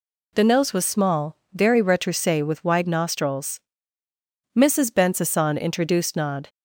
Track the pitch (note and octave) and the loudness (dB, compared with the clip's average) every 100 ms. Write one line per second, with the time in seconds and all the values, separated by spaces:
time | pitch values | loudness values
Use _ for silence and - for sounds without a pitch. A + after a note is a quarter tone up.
0 | _ _ _ - A3 B3+ C#4 F#3 - - | _ _ _ 0 4 2 2 -2 -4 0
1 | F#3+ D#3+ D3+ - _ F3+ G#3 A#3+ F#3 F3+ | 0 0 -4 -12 _ 0 2 4 2 0
2 | - E3+ F#3+ D#3 D3 D#3 E3+ E3+ F3 E3 | 0 -2 0 0 -2 -2 0 0 0 -2
3 | E3+ - D3 C3+ - - _ _ _ _ | -2 -4 -4 -4 -8 -12 _ _ _ _
4 | _ _ _ _ _ A3+ C#4+ D4 B3 - | _ _ _ _ _ 2 2 2 0 2
5 | F3+ F#3 E3+ F3 D#3 D3+ E3+ - D#3+ F3 | 2 0 -2 0 0 -2 -4 -4 0 0
6 | E3 E3+ D3+ C#3 - _ | 0 -4 -4 -6 -12 _